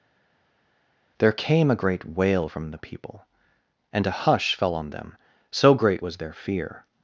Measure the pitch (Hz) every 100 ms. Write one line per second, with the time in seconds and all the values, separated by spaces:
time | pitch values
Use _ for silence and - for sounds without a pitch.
0 | _ _ _ _ _ _ _ _ _ _
1 | _ _ 110 - - 160 151 110 95 92
2 | - 85 95 95 78 80 78 78 - -
3 | - 104 _ _ _ _ _ _ _ 101
4 | 98 - 156 135 - - 95 82 76 78
5 | 78 - _ _ _ - 143 135 110 92
6 | 90 85 80 - - 98 - - _ _